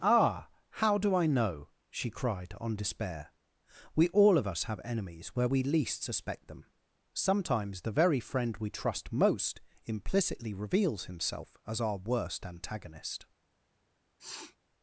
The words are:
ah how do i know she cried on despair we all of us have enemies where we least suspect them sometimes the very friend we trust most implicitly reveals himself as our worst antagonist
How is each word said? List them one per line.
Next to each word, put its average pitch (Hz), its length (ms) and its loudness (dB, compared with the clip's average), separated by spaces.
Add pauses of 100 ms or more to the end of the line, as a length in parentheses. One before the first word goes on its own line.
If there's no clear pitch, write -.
ah 175 480 4 (320)
how 208 160 4
do 196 160 2
i 175 140 4
know 110 420 2 (200)
she - 200 -6
cried 98 500 -2
on 113 160 -2
despair 90 580 -6 (640)
we 165 140 6
all 202 280 8
of 110 100 2
us 90 160 -4
have 110 200 -4
enemies 95 460 -6
where 123 180 0
we 131 160 2
least 143 400 0
suspect - 440 -8
them - 240 -14 (420)
sometimes 117 680 0
the 113 100 -4
very 147 280 4
friend 120 380 -2
we 107 120 -4
trust - 420 -4
most 147 480 2 (240)
implicitly 110 720 0
reveals 107 520 0
himself 85 600 -8
as 110 140 -4
our 107 180 -2
worst 98 480 -4
antagonist 87 800 -10 (1600)